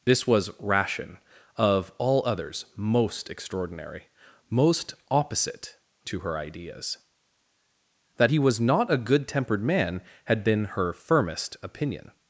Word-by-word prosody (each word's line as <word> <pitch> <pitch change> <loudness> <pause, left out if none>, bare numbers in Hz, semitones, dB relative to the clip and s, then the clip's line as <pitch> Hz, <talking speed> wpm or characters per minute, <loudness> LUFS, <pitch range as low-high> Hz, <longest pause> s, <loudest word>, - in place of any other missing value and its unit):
This 130 0 +5
was 110 -7 +2
ration 100 -2 0 0.4
of 100 -3 +3
all 130 +4 +2
others - - -3
most 110 +2 0
extraordinary, 90 -4 -8 0.4
most 155 +9 +3 0.2
opposite 145 +1 0 0.3
to - - -6
her 80 - -4
ideas. 75 +3 -8 1.1
That 120 +2 +6
he 155 - +3
was 135 -5 +3
not 140 - +3
a 145 - +5
good 135 +4 +2
tempered 115 -8 -1
man 90 -5 0 0.2
had 110 -3 +1
been 105 -1 +2
her 90 -3 -2
firmest - - 0
opinion. - - -6
110 Hz, 125 wpm, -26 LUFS, 95-130 Hz, 1.1 s, That